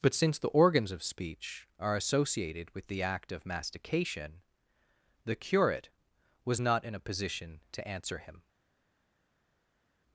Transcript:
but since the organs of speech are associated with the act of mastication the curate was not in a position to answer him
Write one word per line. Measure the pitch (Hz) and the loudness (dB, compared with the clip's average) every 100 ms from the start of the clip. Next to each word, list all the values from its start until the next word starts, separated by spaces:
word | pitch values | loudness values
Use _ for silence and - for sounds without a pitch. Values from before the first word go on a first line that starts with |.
but | 131 | 2
since | - 160 151 | 4 2 2
the | - | 2
organs | 147 180 151 101 | 8 8 6 0
of | 90 | -6
speech | - - 85 80 - - - - | -8 -6 -8 -8 -12 -12 -16 -4
are | 104 | 0
associated | 104 - 143 143 - 82 82 82 | 0 2 2 2 0 -2 -6 -8
with | 98 - | -10 -6
the | 95 | -2
act | 92 92 - | 0 -2 -4
of | 85 | -8
mastication | 92 87 - - - 160 180 - 76 82 _ _ _ _ _ _ _ _ | -4 -6 -6 -12 -2 -2 -2 -6 -8 -12 _ _ _ _ _ _ _ _
the | 110 | -6
curate | 113 - 190 151 78 - _ _ _ _ _ | -6 0 4 4 2 -6 _ _ _ _ _
was | - 120 | -2 0
not | 120 117 113 | 2 2 0
in | |
a | 104 | -10
position | - 95 95 - 85 78 _ | -6 -4 -4 -4 -10 -14 _
to | - - | -12 -8
answer | 95 - 90 | -8 -6 -8
him | - 85 _ _ _ _ _ _ _ _ _ _ _ _ _ _ _ _ _ | -10 -20 _ _ _ _ _ _ _ _ _ _ _ _ _ _ _ _ _